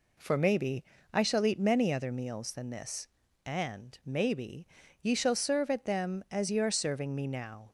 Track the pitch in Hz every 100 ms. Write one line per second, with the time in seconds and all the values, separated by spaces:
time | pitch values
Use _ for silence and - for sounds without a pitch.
0 | _ _ - 143 175 202 135 131 - -
1 | _ - 220 226 214 - 202 240 214 135
2 | 131 123 123 110 120 - 123 120 - -
3 | - _ _ _ - 160 156 101 123 -
4 | 135 135 233 160 113 - - - - _
5 | 214 240 254 240 - 285 285 262 - 190
6 | 185 190 - 202 190 214 220 - 156 139
7 | 143 139 139 131 113 110 107